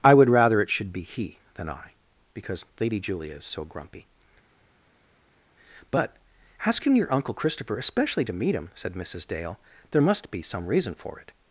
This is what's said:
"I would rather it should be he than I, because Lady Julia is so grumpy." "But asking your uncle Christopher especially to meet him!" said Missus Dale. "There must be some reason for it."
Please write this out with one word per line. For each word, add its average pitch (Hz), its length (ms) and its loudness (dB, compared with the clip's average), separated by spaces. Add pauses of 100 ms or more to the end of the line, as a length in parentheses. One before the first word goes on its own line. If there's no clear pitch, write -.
"I 139 100 10
would 139 160 10
rather 117 320 6
it 98 100 -2
should 101 200 -4
be 92 100 -8
he - 400 -10 (140)
than 82 140 -10
I, - 220 -14 (420)
because 95 320 -10 (140)
Lady 110 200 -2
Julia 82 360 -8
is 71 100 -12
so - 200 -8
grumpy." 78 420 -16 (1800)
"But - 240 -2 (520)
asking 254 300 2
your 202 140 2
uncle 139 220 0
Christopher 127 460 -4
especially 165 480 -2
to 95 80 -6
meet 131 200 -2
him!" 80 200 -6
said 87 200 -8
Missus 87 300 -8
Dale. 82 340 -8 (340)
"There 147 100 4
must 190 280 0
be - 120 -8
some 87 240 -6
reason 101 280 -2
for - 240 -14
it." - 140 -20 (180)